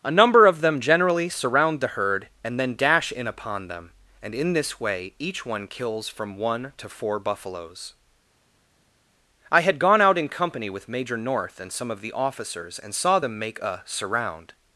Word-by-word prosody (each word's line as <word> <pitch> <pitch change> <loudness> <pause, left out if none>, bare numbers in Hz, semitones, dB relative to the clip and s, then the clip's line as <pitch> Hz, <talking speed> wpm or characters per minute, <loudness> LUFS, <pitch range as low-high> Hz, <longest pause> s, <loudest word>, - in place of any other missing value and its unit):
A 140 - -3
number 220 +4 +9
of 175 -5 +4
them 160 -3 +2
generally 170 +5 +3
surround 155 +1 +2
the - - -1
herd 100 0 -2
and 120 +2 -6
then 130 -2 -1
dash 155 +7 +4
in 125 -2 -7
upon 105 -3 -8
them, 85 0 -13 0.3
and 105 - -12
in 160 +9 -1
this 150 -3 -2
way 90 +1 -4
each 180 +1 -6
one 105 -4 -6
kills 110 -1 -6
from 100 -3 -10
one 115 +5 -4
to - - -13
four 105 0 -5
buffaloes. 95 -4 -8 1.6
I 170 - +7
had 190 +2 +2
gone 205 +4 +6
out 195 -2 +7
in 160 -4 0
company 145 - -4
with 100 +3 -12
Major 125 0 -5
North 110 -7 -5
and 95 0 -12
some 125 +4 -6
of 110 -3 -8
the 110 +1 -8
officers, 110 -10 -6
and 105 -1 -16
saw 185 - +3
them 110 - -5
make 110 0 -7
a - - -6
"surround." 80 0 -5
120 Hz, 185 wpm, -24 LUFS, 105-160 Hz, 1.6 s, number